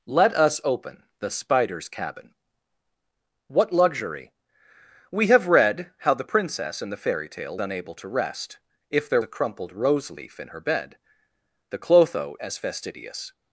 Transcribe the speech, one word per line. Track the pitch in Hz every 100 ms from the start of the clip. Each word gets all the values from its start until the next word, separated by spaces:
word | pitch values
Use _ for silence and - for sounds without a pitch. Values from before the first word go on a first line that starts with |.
| -
Let | 139 190
us | - 156 -
open | 143 120 - - _ _
the | 101
Spider's | - - 131 113 85 -
cabin. | - 82 - 58 _ _ _ _ _ _ _ _ _ _ _ _
What | 139 214
luxury! | 175 180 135 98 73 64 _ _ _ _ _ _ _ _
We | 196 208
have | 240 180
read | 160 107 - - _
how | 151
the | 127
Princess | - 214 185 - 78 -
in | 104
the | 101
fairy | 123 85 76
tale | - 71 95
unable | 98 95 87 82
to | 98
rest, | 123 85 - - - _ _ _
if | 147 -
there | 123
a | 110
crumpled | - 123 101 87
rose | 92 131 147 -
leaf | 76 67 -
in | 67
her | 80
bed. | 113 147 65 - _ _ _ _ _ _ _
The | 101
Clotho | - 175 165 - 71 -
as | 98 -
fastidious. | 98 - 95 64 58 - - _ _